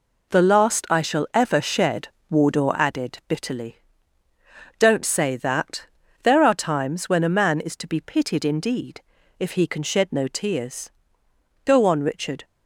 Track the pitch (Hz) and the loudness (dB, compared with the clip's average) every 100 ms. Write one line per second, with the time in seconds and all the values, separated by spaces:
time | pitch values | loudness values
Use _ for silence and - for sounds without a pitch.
0 | _ _ _ 185 185 208 214 - - 165 | _ _ _ 2 4 4 4 0 -2 -2
1 | 156 160 - 226 247 147 - - 165 110 | 0 -4 0 0 2 0 -2 0 0 -2
2 | - _ _ 156 143 147 139 - 147 135 | -10 _ _ 2 4 2 0 0 0 -2
3 | 123 - _ 160 - 127 117 _ _ _ | -10 -12 _ -6 -6 -8 -10 _ _ _
4 | _ _ _ _ _ - - _ 220 214 | _ _ _ _ _ -20 -20 _ 4 4
5 | - - 147 127 139 135 - - - _ | -2 -2 -2 -2 -2 -2 -4 -12 -16 _
6 | _ _ - 285 285 - - 147 135 175 | _ _ 2 4 4 2 -2 -4 -4 -6
7 | - 175 165 190 190 151 165 - - 156 | -2 0 2 2 0 0 -4 -10 -8 -8
8 | - - 190 156 147 151 220 247 131 - | -4 -4 -2 -2 -2 -2 -2 -4 -6 -16
9 | _ _ _ _ 185 185 170 156 151 196 | _ _ _ _ -6 -2 -2 -2 -4 -2
10 | 190 143 135 - 208 160 123 - - _ | -2 -2 -6 -6 -6 -6 -6 -12 -16 _
11 | _ _ _ _ _ _ - 277 202 156 | _ _ _ _ _ _ 2 4 4 2
12 | 143 - - 135 - _ | -2 -4 -10 -10 -14 _